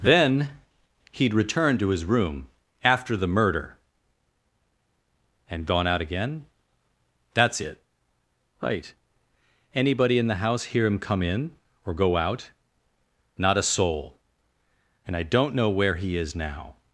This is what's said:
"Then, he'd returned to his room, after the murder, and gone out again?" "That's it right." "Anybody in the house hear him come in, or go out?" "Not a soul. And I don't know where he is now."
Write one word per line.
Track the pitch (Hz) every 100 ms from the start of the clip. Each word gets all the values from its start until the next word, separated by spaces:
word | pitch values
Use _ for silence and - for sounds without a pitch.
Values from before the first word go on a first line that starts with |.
"Then, | 98 170 143 135 143 - _ _ _ _ _
he'd | - 123
returned | 107 104 165 156 117
to | 98
his | 92
room, | 82 120 90 71 67 _ _ _
after | 123 127 -
the | 110 92
murder, | 98 104 80 65 - _ _ _ _ _ _ _ _ _ _ _ _ _ _ _ _ _
and | 85 78
gone | 87
out | 87 87
again?" | 82 90 120 156 143 _ _ _ _ _ _ _ _
"That's | - 117 -
it | 76 - _ _ _ _ _ _ _ _
right." | - 98 - _ _ _ _ _ _ _ _
"Anybody | 135 135 127 123 123
in | 113
the |
house | 95 113 117
hear | - 123 110
him | 101
come | - 98
in, | 87 98 160 - _ _
or | -
go | 82 95 87
out?" | 82 123 - _ _ _ _ _ _ _ _ -
"Not | 95 98
a |
soul. | - - 90 78 65 _ _ _ _ _ _ _ _ _ -
And | 85
I |
don't | 80 123 143 135
know | 110
where | 98 98 85
he | 95 87
is | 78
now." | 80 78 71 78 - _